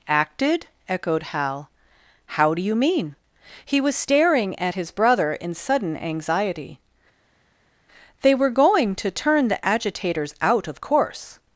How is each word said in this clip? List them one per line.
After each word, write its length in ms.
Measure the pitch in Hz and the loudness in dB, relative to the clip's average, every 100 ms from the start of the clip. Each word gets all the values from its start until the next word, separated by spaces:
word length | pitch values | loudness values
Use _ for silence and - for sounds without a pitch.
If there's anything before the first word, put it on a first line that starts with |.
| - | 0
"Acted?" 580 | 151 156 - 277 330 - _ - | 0 0 -2 -2 -2 -4 _ -6
echoed 320 | 185 180 160 | -4 -2 -4
Hal. 480 | 160 156 139 139 147 _ _ _ _ _ | -4 -6 -4 -6 -12 _ _ _ _ _
"How 300 | - - 156 | -10 2 2
do 60 | 165 | 2
you 120 | 190 | -2
mean?" 420 | 220 285 359 156 143 _ _ - - | 0 2 0 -4 -10 _ _ -20 -20
He 160 | - 277 | -2 0
was 160 | 277 | 0
staring 640 | 269 - 285 339 285 196 - | -2 2 4 4 2 0 -4
at 160 | 180 | -4
his 220 | 190 170 | -4 -6
brother 400 | - 226 240 156 | 2 2 4 0
in 220 | 147 170 | -2 -8
sudden 420 | 170 - 269 185 156 | -8 -2 -2 0 -6
anxiety. 840 | 165 160 151 170 208 165 151 156 _ _ _ _ _ _ _ _ _ _ _ - - _ | -6 -6 -2 -2 -2 -6 -12 -18 _ _ _ _ _ _ _ _ _ _ _ -20 -20 _
"They 140 | 269 | 2
were 160 | 269 269 | 4 2
going 440 | 240 302 403 220 190 | 4 4 4 2 -2
to 140 | 196 | -6
turn 380 | - 294 302 247 | -2 0 2 2
the 160 | 202 | 0
agitators 680 | - 226 - - 180 170 147 - | 0 -2 -2 -4 -4 -2 -6 -2
out, 240 | 165 226 175 | 0 2 -2
of 120 | 143 | -12
course." 580 | - 294 175 - - - _ | 0 0 0 -6 -18 -20 _